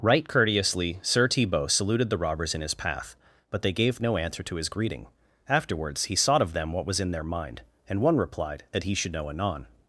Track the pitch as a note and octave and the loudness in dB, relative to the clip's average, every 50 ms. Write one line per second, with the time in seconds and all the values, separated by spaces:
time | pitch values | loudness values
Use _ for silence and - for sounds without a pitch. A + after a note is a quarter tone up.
0 | G2+ G#2+ B2+ D#3 D3+ - - C3+ A2+ A2 G#2 G2+ F#2+ - - F2+ F2 F2 E2 F#2+ | 6 6 4 4 4 2 4 4 4 6 4 4 2 2 0 0 0 -2 -2 -4
1 | - - - B2 B2 B2+ - C#3 A#2+ F#2+ F2 D#2 C#2+ C#2+ - - G2+ G2 A2+ A#2 | -2 0 4 4 4 4 4 2 2 2 2 0 2 2 2 2 2 2 2 2
2 | B2 G#2+ A2 E2+ E2+ D#2+ D#2+ D#2 E2 D#2 - D#2 D2+ D2+ - - - E2+ D2+ B1 | 2 0 0 0 0 -2 -2 -2 -2 -4 -2 -4 -4 -6 -6 -4 -4 -4 -4 -4
3 | - - - _ _ _ _ _ _ _ - G2+ - G2 E2+ A2 A2+ B2 A#2+ - | -8 -12 -16 _ _ _ _ _ _ _ -6 -2 -2 0 2 2 2 2 2 0
4 | A2+ A#2 A2 F2 D#2+ F2 - - F#2 - F#2 E2 D#2 D#2 - G#2 A2 G#2 C#2+ A#1+ | 0 0 0 0 -2 -4 -6 -8 -8 -6 -4 -4 -4 -4 -2 -2 -2 -2 -4 -6
5 | - - _ _ _ _ _ _ _ - C3+ D#3 - - F#2+ D#2 D#2 D2+ C#2+ - | -12 -16 _ _ _ _ _ _ _ 0 0 0 0 -2 -4 -4 -2 -4 -4 -4
6 | - - G2 - - - C#3+ D3+ A2+ E2 E2 E2 D#2+ D#2+ D#2+ F#2 D2+ F#2+ F#2+ F#2 | -4 -2 0 2 4 4 4 4 2 2 0 -4 -2 -2 -2 -2 -2 -2 -2 0
7 | G2 F2+ F2 D#2+ D#2 D#2+ E2+ E2+ D#2 C2+ A#1 - - _ _ _ _ - G2 G2+ | 0 -2 -2 -4 -4 -4 -4 -6 -6 -8 -12 -16 -18 _ _ _ _ -6 -2 2
8 | A#2+ D#3+ E3+ C3 F2+ - - - D#2+ D2+ D2 C#2+ - _ - G2 D#2+ F#2+ G2 - | 2 4 4 2 2 0 -2 -6 -6 -6 -6 -10 -12 _ -4 -2 0 0 -2 -2
9 | - F2+ D#2+ D#2+ D2+ D2 D2 D#2+ G2+ G2+ E2 C#2 B1+ - - _ _ | -2 -2 -4 -4 -6 -4 -4 -2 -2 -2 -2 -4 -10 -16 -20 _ _